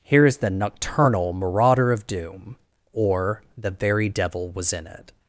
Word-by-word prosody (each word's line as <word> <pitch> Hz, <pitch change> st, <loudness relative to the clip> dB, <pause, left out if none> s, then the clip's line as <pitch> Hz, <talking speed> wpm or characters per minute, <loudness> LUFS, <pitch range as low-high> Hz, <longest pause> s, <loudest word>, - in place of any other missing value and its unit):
Here 145 Hz, -1 st, +6 dB
is 140 Hz, -2 st, +4 dB
the 125 Hz, -, -1 dB
nocturnal 100 Hz, -, 0 dB
marauder 120 Hz, +8 st, +3 dB
of 110 Hz, -3 st, -3 dB
Doom, 95 Hz, +6 st, -10 dB, 0.4 s
or 105 Hz, 0 st, -1 dB
the 105 Hz, -4 st, -5 dB
very 105 Hz, +2 st, 0 dB
devil 90 Hz, -2 st, -4 dB
was 90 Hz, 0 st, -2 dB
in 85 Hz, -2 st, -8 dB
it! -, -, -20 dB
100 Hz, 160 wpm, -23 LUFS, 90-115 Hz, 0.4 s, Here